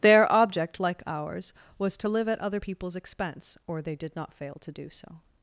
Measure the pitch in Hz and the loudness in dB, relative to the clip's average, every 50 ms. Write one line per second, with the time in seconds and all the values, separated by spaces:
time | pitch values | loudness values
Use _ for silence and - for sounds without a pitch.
0 | - 214 214 214 220 - - 220 226 208 190 170 160 170 - - 185 175 180 - | 10 10 10 10 8 8 6 6 4 4 2 -4 -4 -4 -4 -4 -2 -2 -2 -4
1 | - - 165 151 151 156 - 180 185 - _ - - _ _ _ 196 196 190 - | -8 -8 -6 -6 -6 -8 -8 -10 -10 -12 _ -18 -20 _ _ _ -4 -4 -2 -2
2 | - 208 214 226 226 220 220 - - 208 196 208 - - 185 _ - 180 175 185 | -2 -2 0 0 0 -2 -2 -2 -4 -6 -4 -4 -6 -8 -8 _ -8 -10 -10 -10
3 | - - - - 196 170 - - - - - - _ - 170 160 147 160 156 143 | -12 -12 -8 -8 -8 -8 -8 -12 -16 -18 -18 -16 _ -8 -8 -6 -6 -8 -8 -8
4 | - 156 _ 170 151 - _ _ 147 139 139 - - - 147 - 143 143 - - | -10 -10 _ -10 -10 -10 _ _ -12 -12 -12 -12 -14 -14 -12 -12 -14 -12 -14 -14
5 | - - 165 160 _ _ _ _ | -14 -18 -20 -20 _ _ _ _